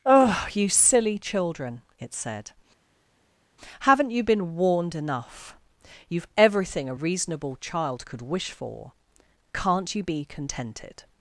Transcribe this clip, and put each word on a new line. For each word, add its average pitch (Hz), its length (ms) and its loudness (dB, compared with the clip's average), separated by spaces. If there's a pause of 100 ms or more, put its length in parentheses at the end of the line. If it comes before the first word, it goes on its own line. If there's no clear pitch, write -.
"Oh, 262 460 6
you 202 160 2
silly 214 520 4
children," 151 640 -4 (160)
it 120 140 -12
said, 110 380 -8 (1300)
"haven't 269 300 4
you 240 120 0
been 202 320 0
warned 175 400 2
enough? 147 640 -8 (520)
You've 170 280 -4
everything 190 540 4
a 127 40 -6
reasonable 151 640 -4
child 143 500 -6
could 120 160 -12
wish 151 300 -6
for. 113 400 -12 (640)
Can't 185 420 0
you 208 80 -4
be 156 240 -4
contented?" - 760 -10 (160)